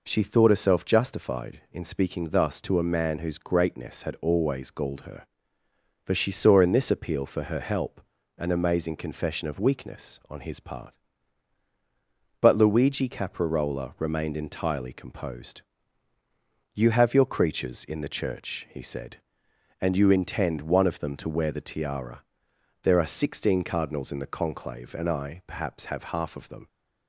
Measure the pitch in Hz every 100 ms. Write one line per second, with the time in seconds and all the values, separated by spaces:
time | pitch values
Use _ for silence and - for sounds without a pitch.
0 | - - 101 117 110 101 98 90 - 113
1 | 127 - - 64 55 - _ 87 87 -
2 | 95 - 82 92 78 - - 90 85 85
3 | 80 78 82 76 - 87 87 - 58 -
4 | - - 82 85 78 65 65 - 71 69
5 | - 50 - _ _ _ _ _ _ _
6 | - 92 - - 113 98 90 113 - 104
7 | - 73 69 80 76 80 - 104 71 -
8 | _ _ _ _ 87 87 87 87 82 78
9 | 80 - 85 - 78 73 113 135 - -
10 | - - _ 73 78 73 - 65 55 _
11 | _ _ _ _ _ _ _ _ _ _
12 | _ _ _ _ 117 90 107 107 135 139
13 | 127 - 95 - 82 80 73 69 65 -
14 | 80 78 78 76 76 - 85 71 64 -
15 | - - 69 62 60 - _ _ _ _
16 | _ _ _ _ _ _ _ - 113 113
17 | 120 135 131 - 85 - 64 62 - 78
18 | 73 - 69 58 - - - - 65 62
19 | 58 - _ _ _ _ _ _ 95 92
20 | 101 95 90 - 92 78 78 92 92 -
21 | 73 71 82 78 78 73 - 78 73 69
22 | 62 60 _ _ _ _ _ _ - 90
23 | 80 - 147 - 107 92 87 87 76 73
24 | 65 71 67 - 82 76 65 60 62 -
25 | 85 76 71 87 - - 76 - - 69
26 | - 85 80 - - 55 - _ _ _